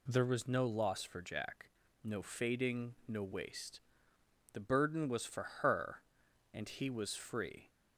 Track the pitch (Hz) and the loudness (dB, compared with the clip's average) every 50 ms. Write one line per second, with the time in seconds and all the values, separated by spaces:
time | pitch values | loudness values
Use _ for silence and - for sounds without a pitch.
0 | _ 131 120 127 123 123 127 117 - 123 127 127 127 120 107 107 110 98 95 - | _ 4 6 6 6 6 4 2 2 2 2 4 4 4 4 4 4 2 2 0
1 | - - - 90 87 - 82 73 - - - _ - _ _ _ _ _ _ _ | -6 -8 -8 -10 -8 -4 -4 -4 -4 -4 -8 _ -18 _ _ _ _ _ _ _
2 | - 110 107 98 90 - - - 123 117 123 120 131 127 120 123 120 120 120 - | -6 -4 -4 -4 -4 -6 -2 0 2 2 2 2 2 0 0 0 -4 -6 -8 -12
3 | - - 110 104 101 95 101 92 67 - - - - - - - _ _ _ _ | -8 -4 -2 -2 -2 -2 -2 -4 -4 -4 -8 -10 -10 -10 -14 -16 _ _ _ _
4 | _ _ _ _ _ _ _ _ _ - - - 101 - 131 135 147 156 156 160 | _ _ _ _ _ _ _ _ _ -10 -10 -10 0 2 4 4 4 4 2 0
5 | 156 135 120 110 - - - - 95 - - - - 139 110 85 - - - - | 0 0 0 -2 -2 -4 -6 -6 -6 -6 -4 2 4 4 4 4 0 -6 -8 -12
6 | _ _ _ _ _ _ _ _ _ _ - 113 104 - - - 139 135 127 113 | _ _ _ _ _ _ _ _ _ _ -8 -8 -6 -6 -4 -4 -4 -2 -2 -2
7 | 104 - - - - - - 117 95 73 - - - - _ _ _ _ _ | -2 -2 -4 -6 -8 -4 -4 -4 -4 -4 -6 -14 -18 -20 _ _ _ _ _